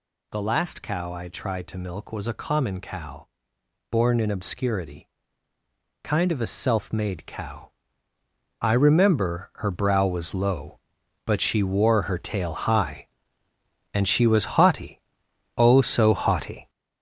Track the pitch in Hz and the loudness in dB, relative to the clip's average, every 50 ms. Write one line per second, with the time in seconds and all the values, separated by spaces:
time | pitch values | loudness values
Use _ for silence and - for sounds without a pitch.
0 | _ _ _ _ _ _ - 107 101 107 117 147 180 - - - - - 104 90 | _ _ _ _ _ _ -6 -4 -2 -2 -2 -2 -2 -4 -10 -14 -8 -6 -4 -4
1 | 87 87 87 87 90 87 - - - 101 92 92 87 - - 92 90 90 87 101 | -4 -6 -8 -8 -10 -10 -12 -8 -6 -6 -6 -6 -8 -8 -8 -8 -8 -6 -8 -8
2 | - - - 107 101 113 120 - - - 151 151 135 104 95 92 - - - 87 | -8 -6 -8 -6 -4 -6 -6 -8 -4 -2 -2 0 0 -2 -4 -6 -8 -10 -10 -10
3 | 78 73 69 - - _ _ _ _ _ _ _ _ _ _ _ _ _ - 113 | -10 -10 -12 -14 -18 _ _ _ _ _ _ _ _ _ _ _ _ _ 0 2
4 | 117 123 120 117 110 104 101 95 - - - - 127 123 113 95 82 69 71 78 | 2 4 2 2 0 0 -2 -4 -4 -8 -6 -4 -4 -2 -2 -4 -6 -8 -12 -18
5 | - _ _ _ _ _ _ _ _ _ _ _ _ _ _ _ _ _ _ _ | -20 _ _ _ _ _ _ _ _ _ _ _ _ _ _ _ _ _ _ _
6 | - - 151 160 180 180 160 123 117 101 - - - 135 117 107 - - - 107 | -6 -2 0 0 2 0 0 -2 -2 -2 -2 -2 0 0 0 0 0 -2 -4 -2
7 | 107 104 92 85 - - - - 87 73 71 - - _ _ _ _ _ _ _ | -2 -2 -4 -6 -10 -14 -12 -10 -10 -10 -12 -14 -16 _ _ _ _ _ _ _
8 | _ _ _ _ _ _ _ _ _ _ _ _ - 113 113 123 143 147 151 165 | _ _ _ _ _ _ _ _ _ _ _ _ 0 2 4 6 6 6 6 6
9 | 190 208 170 113 98 87 85 87 - - _ - - 104 90 - 101 101 98 98 | 6 4 4 2 0 -2 -2 -6 -8 -14 _ -4 -4 -4 -2 0 2 2 4 4
10 | 98 92 90 87 82 - - 92 98 98 92 73 71 78 - _ _ _ _ _ | 2 2 0 -2 -2 -2 -2 0 0 -2 -2 -4 -8 -12 -16 _ _ _ _ _
11 | _ _ _ _ _ - 107 98 - - - 107 98 95 95 98 107 113 113 107 | _ _ _ _ _ -2 0 0 0 0 0 0 0 2 2 2 4 4 4 2
12 | 90 90 92 85 - - - 98 90 85 78 - - - 113 110 90 76 76 - | 0 0 -4 -4 -4 -6 -4 -4 -4 -4 -4 -4 -2 0 2 2 0 -2 -6 -14
13 | - _ _ _ _ _ _ _ _ _ _ _ _ _ _ _ _ _ - 101 | -18 _ _ _ _ _ _ _ _ _ _ _ _ _ _ _ _ _ -2 0
14 | 101 - - - 120 113 110 107 - - - - 170 185 160 - - - - _ | 0 0 2 2 4 4 4 2 2 0 4 4 4 4 4 0 -8 -14 -16 _
15 | _ _ _ _ _ _ _ _ _ _ _ - 120 120 127 135 127 - - - | _ _ _ _ _ _ _ _ _ _ _ 2 4 6 6 6 4 4 2 4
16 | 110 107 104 - - 107 92 82 - - - - - _ _ _ _ _ _ _ | 4 4 4 2 2 0 0 0 -2 -8 -12 -14 -16 _ _ _ _ _ _ _